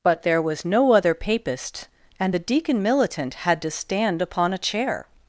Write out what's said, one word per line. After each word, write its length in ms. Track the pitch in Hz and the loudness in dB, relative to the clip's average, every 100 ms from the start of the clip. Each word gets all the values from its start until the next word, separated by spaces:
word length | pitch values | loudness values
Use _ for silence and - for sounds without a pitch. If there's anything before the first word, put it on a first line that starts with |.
But 200 | 180 165 | 2 2
there 180 | 175 165 | 0 0
was 240 | 160 156 | 0 -4
no 280 | 170 208 269 | 0 2 6
other 200 | 214 175 | 6 4
papist 760 | 160 - 226 - 127 - - - _ _ _ | 0 -2 -4 -4 -8 -10 -14 -18 _ _ _
and 140 | 190 | -2
the 80 | 180 | -2
Deacon 420 | 170 269 320 240 | 0 0 0 0
Militant 520 | 202 277 214 - 131 | 2 2 0 -2 -8
had 280 | - 180 165 | -4 -2 0
to 60 | 160 | -2
stand 520 | - - 190 220 165 | -8 -4 -2 0 0
upon 320 | 180 - 175 | -2 0 0
a 40 | 190 | 0
chair. 500 | - 208 254 156 - _ | -4 -4 -4 -4 -10 _